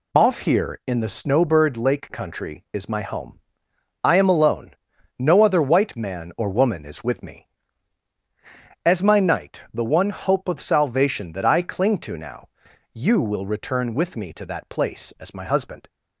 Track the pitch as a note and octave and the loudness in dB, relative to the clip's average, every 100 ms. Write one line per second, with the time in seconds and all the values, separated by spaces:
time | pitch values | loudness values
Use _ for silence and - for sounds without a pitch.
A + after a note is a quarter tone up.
0 | _ D3 A3 A#3+ - A2+ D2+ - - B2 | _ 4 4 2 0 2 0 -6 -4 -2
1 | G#2+ - D3 C#3+ E3 D#3+ D#3 A#2 B2+ C#3+ | -2 -4 0 2 4 4 2 2 0 0
2 | - - G2 - F2+ D2+ _ G2+ - G#2+ | -6 -10 -8 -8 -8 -10 _ -8 -4 -6
3 | G2+ F2 B1 - _ _ _ _ _ _ | -4 -8 -10 -18 _ _ _ _ _ _
4 | C3 F3 F#3+ E3+ D3+ F2+ F#2+ _ _ _ | 2 4 4 4 4 2 -6 _ _ _
5 | _ - C3+ F#3 G#3+ F3+ C3+ E3+ G#3+ - | _ -2 4 6 6 4 4 2 2 -4
6 | G#2 F2+ E2 - G#2 G2 C3 F2 D2 D2 | -6 -6 -8 -4 -2 2 2 0 -8 -6
7 | A#2 A#2+ D#2+ - _ _ _ _ _ _ | -4 -4 -8 -16 _ _ _ _ _ _
8 | _ _ _ _ - - _ _ E3 F3+ | _ _ _ _ -20 -20 _ _ 0 2
9 | G3+ G#3 F#3 A2+ D2+ - - A2+ A2+ D#3 | 4 4 4 0 -2 -20 -10 -6 0 2
10 | G3+ - - F#3+ - D#3+ - D#3 C#3+ B2 | 2 -2 0 0 0 -6 0 0 2 2
11 | C#3 - F2+ E2+ A2+ D#3 F3 - G3 G#3+ | 0 0 -6 -2 2 0 -2 -2 0 0
12 | - E2 D2+ A#1 - _ _ _ _ A2+ | -4 -8 -8 -14 -18 _ _ _ _ -4
13 | C#3 A#3 A2 G2+ G2 G#2 - B2+ B2 A2+ | 0 2 0 -4 -4 -6 -2 -2 -2 -2
14 | F3 - F2+ - F2+ E2+ - - B2+ - | -4 -4 -10 -10 -8 -10 -8 -4 -4 -4
15 | - - - F#2+ F2+ C#3+ - D2+ - _ | -14 -12 -14 -12 -4 -4 -4 -16 -18 _
16 | _ _ | _ _